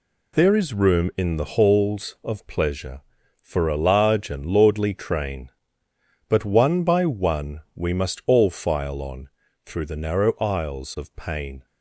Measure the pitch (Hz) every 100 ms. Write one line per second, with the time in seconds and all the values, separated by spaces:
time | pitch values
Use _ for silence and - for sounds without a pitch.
0 | _ _ _ - 180 214 170 101 98 87
1 | 85 - 90 80 76 - 101 104 101 104
2 | - - - 107 - - 78 71 69 65
3 | _ _ _ _ _ 92 80 76 82 101
4 | 107 110 - 69 73 101 107 101 104 95
5 | - 80 69 67 64 _ _ _ _ _
6 | _ _ _ 110 104 104 135 180 170 175
7 | 180 107 90 76 73 73 - - 87 90
8 | 92 - - 127 101 - - 76 71 69
9 | 67 65 67 _ _ _ - 85 78 76
10 | 80 90 107 - 107 95 78 69 67 -
11 | 69 - - 76 71 67 _ _